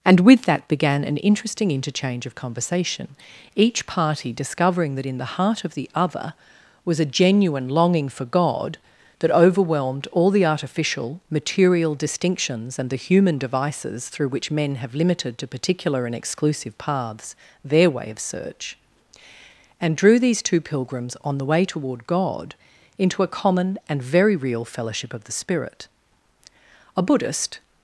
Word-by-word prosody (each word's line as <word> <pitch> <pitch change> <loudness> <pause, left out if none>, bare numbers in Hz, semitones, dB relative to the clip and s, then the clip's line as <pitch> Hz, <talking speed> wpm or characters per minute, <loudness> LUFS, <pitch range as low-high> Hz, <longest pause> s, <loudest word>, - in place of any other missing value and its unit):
And 185 -1 +8
with 255 +5 +10
that - - +1
began 145 -2 +1
an 145 0 -2
interesting 210 +2 +1
interchange 135 -3 -4
of 130 - -12
conversation, 140 +5 -4 0.4
each 225 +4 +3
party 155 -7 -2
discovering 170 +2 0
that 135 0 -6
in 130 -2 -6
the 130 +6 -8
heart 210 +4 0
of 175 -4 -7
the 140 -3 -7
other 180 +3 -2 0.5
was 170 -3 0
a 160 - +3
genuine 170 -3 +3
longing 165 -1 +3
for 130 +2 -9
God 165 +4 0 0.4
that 165 - +2
overwhelmed 165 -7 +3
all 180 +2 +4
the 200 -2 +4
artificial, 155 -1 -2
material 170 +1 +2
distinctions 140 -5 -3
and 130 -1 -4
the 135 - -3
human 180 +4 +3
devices 130 -2 -4
through 145 -2 -3
which 135 - -4
men 150 -2 -2
have 130 +1 -10
limited 165 -7 -1
to 135 - -8
particular 135 -3 -2
and 120 - -5
exclusive 135 -2 -3
paths 120 -7 -6 0.3
their 155 +5 +6
way 125 -9 -3
of 110 - -13
search, - - -8 1.0
and 165 -2 0
drew 205 +7 +7
these 245 -4 +2
two 175 - +2
pilgrims 130 -5 -6
on 145 -1 -3
the 135 - -5
way 160 +6 +3
toward 130 -9 -8
God 180 +2 -2 0.4
into 190 0 +1
a 190 - +3
common 185 +1 0
and 150 -3 -3
very 180 +11 +4
real 125 -7 -4
fellowship 115 -3 -7
of - - -12
the - - -17
spirit. - - -5 1.1
A - - +2
Buddhist - - 0
150 Hz, 155 wpm, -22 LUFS, 130-180 Hz, 1.1 s, with